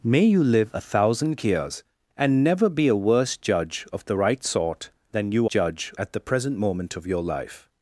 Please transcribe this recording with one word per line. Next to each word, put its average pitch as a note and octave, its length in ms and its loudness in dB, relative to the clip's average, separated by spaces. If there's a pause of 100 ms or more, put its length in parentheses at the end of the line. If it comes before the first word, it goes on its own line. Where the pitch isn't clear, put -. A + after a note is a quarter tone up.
May C3 220 4
you G3+ 180 4
live A2+ 300 4
a - 80 -6
thousand A2+ 600 0
years, E2 400 -2 (340)
and C3+ 260 2
never F#3 260 2
be D3+ 180 0
a A#2 80 4
worse A2+ 420 0
judge E2 560 -2
of F#2+ 120 -8
the G2+ 120 -2
right G2 280 0
sort - 480 -4 (200)
than G#2 220 -2
you A2+ 160 2
judge E2+ 540 -2
at G2 140 -6
the - 80 -6
present C3 360 -4
moment F#2 380 -4
of F2 120 -10
your F2+ 160 -2
life!" D#2 460 -8 (120)